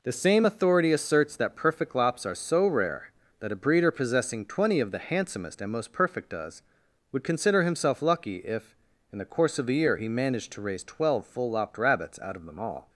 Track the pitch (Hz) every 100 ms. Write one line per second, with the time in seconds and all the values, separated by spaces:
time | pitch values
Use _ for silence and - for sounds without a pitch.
0 | 127 - 185 214 220 214 185 180 165 151
1 | - 151 147 - 110 - 160 - 165 127
2 | 120 - 98 90 - 165 196 135 90 65
3 | - _ _ _ 107 101 139 165 170 -
4 | 127 123 117 117 101 - 214 180 107 92
5 | - 175 185 101 85 - 101 113 - -
6 | 180 - - 87 80 - _ _ _ _
7 | _ 135 - 165 208 196 175 170 147 123
8 | 156 170 107 92 - 110 - _ _ _
9 | _ 104 95 - 160 - 123 139 156 117
10 | 110 117 135 120 - - 101 95 - -
11 | 156 123 - - 123 110 104 - 123 117
12 | - - 95 92 82 80 110 71 -